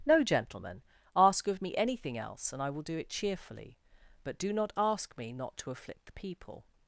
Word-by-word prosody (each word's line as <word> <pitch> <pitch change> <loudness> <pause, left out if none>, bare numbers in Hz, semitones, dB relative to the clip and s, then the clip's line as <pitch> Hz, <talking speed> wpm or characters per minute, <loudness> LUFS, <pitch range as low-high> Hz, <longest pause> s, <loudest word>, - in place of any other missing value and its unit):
No, 315 +1 +8
gentlemen, 255 - -1 0.3
ask 190 +2 +7
of 195 -2 0
me 185 -2 -5
anything 210 - 0
else 110 -1 -5
and 135 - -6
I 140 - -1
will 150 +2 -7
do 165 +2 -6
it 160 - -7
cheerfully; 200 -3 -5 0.5
but - - -8
do 195 +2 -1
not 215 -1 0
ask 210 -1 +1
me 120 -1 -8
not 130 0 -8
to 130 - -7
afflict 130 - -13
the - - -21
people. 185 -3 -12
190 Hz, 200 wpm, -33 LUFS, 140-210 Hz, 0.5 s, No